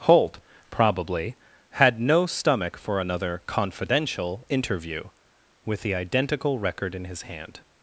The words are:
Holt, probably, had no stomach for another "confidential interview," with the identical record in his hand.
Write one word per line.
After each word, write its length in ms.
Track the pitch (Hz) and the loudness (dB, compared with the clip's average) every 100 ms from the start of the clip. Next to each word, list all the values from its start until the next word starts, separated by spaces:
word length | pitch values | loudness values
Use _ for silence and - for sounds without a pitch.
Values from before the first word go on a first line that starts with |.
Holt, 340 | - 165 87 - _ - _ | 8 6 6 -6 _ -20 _
probably, 640 | - 110 90 85 87 90 - _ _ _ | 2 2 2 -4 -4 -4 -8 _ _ _
had 280 | - 131 113 | 4 4 6
no 260 | 123 165 | 2 2
stomach 500 | 180 - 165 123 87 | 2 0 0 2 -2
for 240 | - - 98 | -6 -4 -2
another 440 | 90 90 90 87 - | -2 -2 -4 -6 -4
"confidential 960 | - 98 - 87 139 156 - 87 98 - | -2 -2 -4 -2 0 -2 -4 -4 -6 -2
interview," 600 | 135 - 95 82 78 98 _ _ _ _ _ | -2 0 -4 -4 -8 -10 _ _ _ _ _
with 160 | - 107 | -6 -4
the 120 | 104 | -2
identical 640 | 92 90 127 139 143 147 131 | -2 0 0 0 -2 -2 0
record 380 | 98 - 95 | -2 -2 -6
in 80 | 92 | -6
his 200 | 90 90 | -10 -10
hand. 360 | - 82 80 - _ _ | -10 -12 -14 -18 _ _